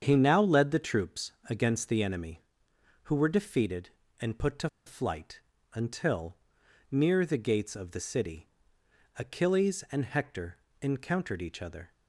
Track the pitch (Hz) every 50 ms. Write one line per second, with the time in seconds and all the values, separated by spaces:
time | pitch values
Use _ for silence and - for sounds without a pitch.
0 | - 135 143 139 131 139 160 196 214 196 156 143 143 143 151 156 - - - 110
1 | 92 85 _ - - - _ _ _ - 120 - 123 117 117 110 - - 117 110
2 | 104 98 95 87 85 82 80 - _ _ _ _ _ _ _ _ _ _ _ _
3 | _ - 151 139 151 156 160 208 202 - - 135 110 95 90 90 90 - _ _
4 | _ _ _ _ 117 113 110 - - 147 - - - 156 _ _ _ - - -
5 | 131 101 82 78 80 _ - - _ _ _ _ _ _ - 113 117 117 - -
6 | - 165 117 85 82 85 - _ _ _ _ _ _ _ _ _ _ _ 135 139
7 | 151 170 185 185 180 - 165 120 107 123 110 107 101 - - 104 95 87 - 90
8 | - - - 131 104 85 80 78 - _ _ _ _ _ _ _ _ _ _ _
9 | _ _ _ - 123 - - - 175 180 190 190 196 196 185 - - _ - 143
10 | 131 - - 147 139 - - 92 87 87 - _ _ _ _ _ - 139 139 131
11 | - - 175 185 175 - 101 87 90 82 - - 90 85 85 82 82 - _ _
12 | _